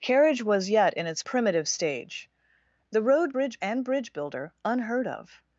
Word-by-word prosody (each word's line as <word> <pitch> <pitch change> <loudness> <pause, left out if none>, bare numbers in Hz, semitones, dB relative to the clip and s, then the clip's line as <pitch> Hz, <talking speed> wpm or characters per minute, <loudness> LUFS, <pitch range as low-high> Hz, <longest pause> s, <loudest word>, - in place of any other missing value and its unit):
Carriage 275 +1 +5
was 205 -4 +1
yet 215 0 +4
in - - -3
its 160 -1 -4
primitive 195 - +1
stage, - - -3 0.6
the 220 0 +1
road 275 +3 +3
bridge 260 -2 -3
and 225 +7 -2
bridge 260 -1 -3
builder 145 +1 -8
unheard 240 +3 -1
of. - - -12
235 Hz, 160 wpm, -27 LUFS, 195-260 Hz, 0.6 s, Carriage